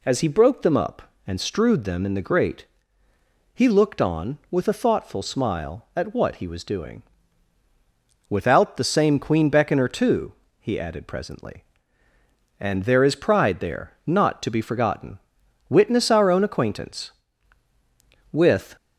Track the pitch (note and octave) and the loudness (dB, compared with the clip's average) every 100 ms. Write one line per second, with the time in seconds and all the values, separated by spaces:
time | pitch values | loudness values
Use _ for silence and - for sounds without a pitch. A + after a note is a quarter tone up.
0 | C3 B2+ D#3+ E3+ B3 B3 F3+ C3 D#2 - | -2 0 0 4 4 4 0 0 -2 -8
1 | - _ - F#2 - - A#3 G3 G2+ F2 | -20 _ -8 -6 -4 0 2 2 -2 -4
2 | G2 G2 F#2 F3 G2 - - _ _ _ | -4 -4 -2 0 0 -4 -18 _ _ _
3 | _ _ _ _ _ - B3 G3 G#3 - | _ _ _ _ _ 0 4 4 2 0
4 | G#2 D#2+ F#2+ D3+ _ F3+ F3+ G3+ A#3+ G#3+ | -2 -2 -6 -10 _ -2 -2 -2 0 0
5 | - G3 - C3+ A#2+ E2+ C#2+ G2 _ - | -4 -10 -6 -4 -2 -2 -8 -12 _ -6
6 | G3 A#3+ C#3+ - F2+ E2+ - G2+ C2 A1+ | -4 -2 -2 -4 -10 -10 -8 -8 -8 -16
7 | _ _ _ _ _ _ _ _ _ _ | _ _ _ _ _ _ _ _ _ _
8 | _ _ _ G#2 B2 D3 G#3 - B2 D#3 | _ _ _ -2 4 4 2 -2 -2 2
9 | D3+ C#3+ - D#3 D#3 D3+ D3 C#3+ B2+ - | 2 0 0 2 4 2 2 0 0 -2
10 | B3 G#2 - _ _ _ - F#2+ E2 D2 | 0 0 -4 _ _ _ -8 -6 -6 -10
11 | C2 C2+ - D2+ - - _ _ _ _ | -10 -12 -12 -16 -16 -18 _ _ _ _
12 | _ _ _ _ _ _ G2+ F#2+ G2+ B2+ | _ _ _ _ _ _ -4 -2 2 4
13 | C#3 - - G#3 B2 F2 F2+ G#1 - _ | 4 0 0 2 2 -2 -6 -8 -14 _
14 | - F#3 E3 - - A2 - A2+ A2+ - | -2 0 0 -2 -4 -4 -4 -2 -2 -4
15 | - G2 _ _ _ _ _ D3 G#3 A#3+ | -12 -20 _ _ _ _ _ 2 4 2
16 | - A3 G3 F3+ G3+ - A2+ - - - | 4 4 4 2 0 0 -2 -4 -12 -14
17 | - _ _ _ _ _ _ _ _ _ | -18 _ _ _ _ _ _ _ _ _
18 | _ _ _ D3 E3+ G2 - - _ | _ _ _ 2 4 4 -2 -20 _